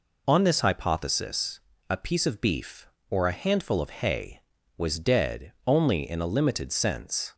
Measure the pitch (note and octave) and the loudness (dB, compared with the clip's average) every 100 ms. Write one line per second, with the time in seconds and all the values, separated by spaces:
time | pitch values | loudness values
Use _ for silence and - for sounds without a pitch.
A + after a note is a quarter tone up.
0 | _ _ - D#3 G3 D#3 G2 F2+ F2+ D#2+ | _ _ 2 4 4 4 2 2 0 0
1 | C#2 - G2 - - - _ _ _ F#2+ | 0 -4 -4 -6 -6 -10 _ _ _ -6
2 | - E3+ D#3+ G#2+ A2 D#2+ - - - _ | -2 0 0 0 0 0 -6 -18 -20 _
3 | _ G2 F2+ F2 F#3+ G3+ - F#2+ D2 - | _ 0 0 0 0 0 2 0 0 -2
4 | A2 C2 - - _ _ _ - E2 D#2+ | -2 -2 -6 -16 _ _ _ -4 -4 0
5 | F2 B2 C2+ A1+ - _ - D3+ D#3 E2+ | 2 2 2 -4 -12 _ 2 4 4 2
6 | C#2+ E2 E2+ A2+ D3 - C2 - G#2+ B1 | -2 -4 -2 2 0 0 -6 -2 -2 -2
7 | A#1 - - | -8 -8 -8